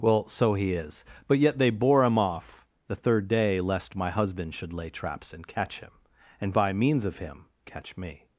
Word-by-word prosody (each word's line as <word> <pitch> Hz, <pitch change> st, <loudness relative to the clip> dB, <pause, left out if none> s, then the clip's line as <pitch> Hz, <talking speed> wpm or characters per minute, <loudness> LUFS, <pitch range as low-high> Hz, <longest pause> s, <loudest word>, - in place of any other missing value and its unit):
Well, 110 Hz, -1 st, +3 dB
so 110 Hz, -4 st, +3 dB
he 100 Hz, -1 st, -1 dB
is, 80 Hz, -4 st, -7 dB, 0.2 s
but 140 Hz, -, +5 dB
yet 145 Hz, -1 st, +3 dB
they 130 Hz, -2 st, +5 dB
bore 130 Hz, +5 st, +4 dB
him 120 Hz, -2 st, +3 dB
off, 95 Hz, -6 st, -2 dB, 0.2 s
The -, -, -5 dB
third 110 Hz, -5 st, +1 dB
day, 105 Hz, -4 st, +2 dB
lest 95 Hz, +1 st, -3 dB
my 90 Hz, -2 st, -3 dB
husband 90 Hz, -5 st, -3 dB
should 85 Hz, -2 st, -9 dB
lay 85 Hz, -1 st, -8 dB
traps -, -, -8 dB
And -, -, -15 dB
catch -, -, -6 dB
him, -, -, -19 dB, 0.5 s
and 100 Hz, -2 st, -3 dB
by 100 Hz, -3 st, +3 dB
means 125 Hz, +4 st, +2 dB
of 95 Hz, -, -5 dB
him -, -, -13 dB, 0.2 s
catch -, -, -14 dB
me. 85 Hz, -6 st, -12 dB
100 Hz, 210 wpm, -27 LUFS, 90-115 Hz, 0.5 s, but